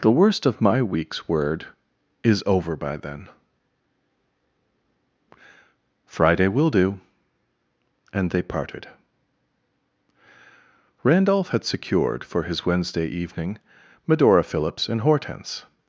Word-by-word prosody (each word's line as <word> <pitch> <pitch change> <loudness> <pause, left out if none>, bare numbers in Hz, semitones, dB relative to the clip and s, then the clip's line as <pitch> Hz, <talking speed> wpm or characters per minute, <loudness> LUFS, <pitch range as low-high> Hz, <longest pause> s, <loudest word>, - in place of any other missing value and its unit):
The 110 - +6
worst 195 - +4
of 125 - 0
my 115 +4 +4
week's 80 -10 -4
word 80 -1 -1 0.6
is 110 -4 +3
over 90 -4 +1
by 75 0 -6
then." 70 0 -13 2.8
"Friday 85 +4 +3
will 145 +11 +2
do." 95 -2 +2 1.1
And 95 -3 -1
they 90 0 0
parted. - - -8 2.2
Randolph 190 +7 +4
had - - -2
secured - - -1
for 85 - -3
his 85 -3 -4
Wednesday 90 -2 -1
evening 85 +3 -6 0.5
Medora - - +6
Phillips - - -3
and 115 0 -2
Hortense. 150 0 -1
95 Hz, 100 wpm, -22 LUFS, 85-120 Hz, 2.8 s, The